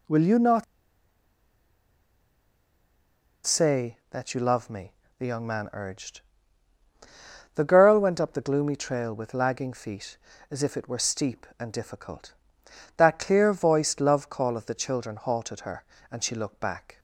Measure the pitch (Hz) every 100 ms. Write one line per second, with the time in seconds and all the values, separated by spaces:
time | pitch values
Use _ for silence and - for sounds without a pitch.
0 | - 156 165 233 233 226 - _ _ _
1 | _ _ _ _ _ _ _ _ _ _
2 | _ _ _ _ _ _ _ _ _ _
3 | _ _ _ _ - - 160 135 120 -
4 | _ 127 - 131 123 123 - 107 92 _
5 | _ _ 127 117 117 110 104 104 98 95
6 | - - _ _ _ _ _ _ _ _
7 | - - - - - - 147 180 196 214
8 | 196 170 156 143 123 139 147 139 - 127
9 | 117 107 110 127 127 127 131 120 - 98
10 | - - _ - _ 135 139 127 - 123
11 | - - 139 - - _ 117 117 - -
12 | - 80 - _ _ _ _ - - -
13 | 160 160 - 196 208 190 170 156 147 -
14 | 143 147 - - 127 117 - 113 - 127
15 | 110 107 - 117 - 104 104 - _ _
16 | _ 120 - 113 104 _ 104 87 - -